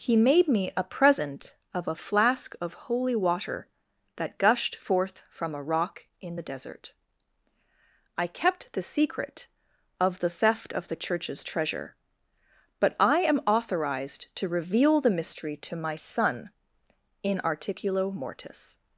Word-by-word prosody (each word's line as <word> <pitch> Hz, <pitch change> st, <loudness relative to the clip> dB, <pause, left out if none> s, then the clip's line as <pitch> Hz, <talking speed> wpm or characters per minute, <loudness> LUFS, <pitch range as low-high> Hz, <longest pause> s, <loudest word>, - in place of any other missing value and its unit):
He 235 Hz, -2 st, +3 dB
made 280 Hz, +10 st, +6 dB
me 205 Hz, -9 st, +1 dB
a 185 Hz, -, 0 dB
present 185 Hz, -, +3 dB, 0.2 s
of 180 Hz, 0 st, -4 dB
a 160 Hz, -, 0 dB
flask 210 Hz, +9 st, +2 dB
of 175 Hz, -1 st, -5 dB, 0.2 s
holy 250 Hz, +1 st, 0 dB
water 180 Hz, -2 st, -1 dB, 0.5 s
that -, -, -6 dB
gushed 220 Hz, +4 st, +4 dB
forth 190 Hz, -1 st, -1 dB
from 165 Hz, -2 st, -6 dB
a 145 Hz, -, -6 dB
rock 160 Hz, +4 st, -2 dB
in 175 Hz, -2 st, -9 dB
the -, -, -5 dB
desert. 135 Hz, -5 st, -7 dB, 1.2 s
I 175 Hz, 0 st, -1 dB
kept 360 Hz, -, -1 dB
the -, -, -1 dB
secret 300 Hz, 0 st, +1 dB, 0.5 s
of 185 Hz, 0 st, +1 dB
the 175 Hz, -, +2 dB
theft 220 Hz, +5 st, +1 dB
of 175 Hz, -, -4 dB
the 165 Hz, -, -4 dB
Church's 170 Hz, -4 st, -3 dB
treasure, 160 Hz, -2 st, -3 dB, 0.8 s
but -, -, +3 dB
I 355 Hz, -, +5 dB
am 295 Hz, -3 st, +3 dB
authorized 155 Hz, -, 0 dB
to 195 Hz, -, -2 dB
reveal 220 Hz, -, +3 dB
the 250 Hz, -4 st, +4 dB
mystery 160 Hz, -4 st, -3 dB
to 160 Hz, -, -7 dB
my 160 Hz, -2 st, -4 dB
son -, -, +1 dB, 0.7 s
'in 195 Hz, -1 st, 0 dB
articulo 190 Hz, +4 st, -2 dB
mortis.' -, -, -7 dB
185 Hz, 140 wpm, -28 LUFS, 165-230 Hz, 1.2 s, made